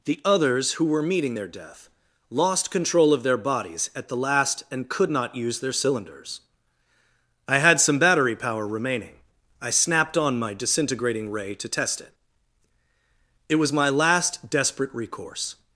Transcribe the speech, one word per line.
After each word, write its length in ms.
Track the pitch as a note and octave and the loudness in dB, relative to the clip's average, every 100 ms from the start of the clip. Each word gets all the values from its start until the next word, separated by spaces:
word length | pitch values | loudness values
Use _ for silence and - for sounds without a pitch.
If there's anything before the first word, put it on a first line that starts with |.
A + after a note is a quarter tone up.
The 140 | - D3 | -4 -2
others 480 | G3 G3+ C#3+ B2 C3+ | 2 4 4 2 0
who 120 | - | 0
were 180 | D#3+ D3+ | 0 2
meeting 320 | D#3 F#3 C#3 | 0 -2 -2
their 140 | A2+ F#2+ | -4 -8
death 420 | F#2 E2 - - _ _ _ _ | -12 -16 -20 -20 _ _ _ _
lost 420 | A#2 F#3 F#3 - | 0 2 0 -2
control 420 | F#3+ E3 E3+ D3+ | -2 2 4 6
of 100 | C#3+ | 4
their 120 | B2+ B2 | 2 0
bodies 540 | B2+ B2+ F#2+ E2 - | 0 -2 -4 -8 -8
at 140 | C3+ - | -8 -8
the 80 | B2 | -4
last 480 | C3 C#3 C3 - - | 0 2 0 -4 -8
and 160 | C3 B2+ | -8 -6
could 240 | - F3+ | 0 0
not 240 | C#3+ A#2+ | 0 -2
use 260 | B2 A#2 A#2 | -4 -4 -4
their 120 | C3 | -4
cylinders. 720 | - C3+ B2+ F2 D2+ - - _ _ _ _ _ _ _ _ _ _ - | 0 0 -2 -6 -16 -16 -16 _ _ _ _ _ _ _ _ _ _ 0
I 100 | C3+ | 4
had 220 | E3 D#3+ | 4 4
some 180 | - C#3+ | 4 4
battery 380 | F3 E3+ B2+ A2 | 4 4 2 0
power 300 | B2 A2 G#2 | -4 -4 -4
remaining; 480 | A2 B2 B2 F#2 - _ _ _ _ | -6 -4 -6 -8 -20 _ _ _ _
I 120 | A#2+ | -2
snapped 480 | - - E3 D#3 E3 | 0 2 2 2 0
on 200 | D3 A#2+ | 0 0
my 140 | A2+ | -4
disintegrating 760 | G2+ A#2+ - C#3 B2 A#2+ A2 G#2+ | -4 -2 0 0 -2 -2 -2 -6
ray 240 | G#2+ G2 | -6 -8
to 140 | G2+ A2+ | -10 -6
test 340 | - C#3 - | -4 -4 -6
it. 100 | - _ _ _ _ _ _ _ _ _ _ _ _ _ _ | -10 _ _ _ _ _ _ _ _ _ _ _ _ _ _
It 60 | |
was 180 | D3+ D3 | 2 2
my 160 | D3 C#3+ | 4 4
last 640 | C#3 D#3+ F3 - - - | 4 4 4 0 -6 -4
desperate 440 | D3 C3 - C3+ | 0 0 -2 -6
recourse. 600 | A#2+ A2 - E2 - - - _ | -4 -8 -10 -12 -10 -10 -12 _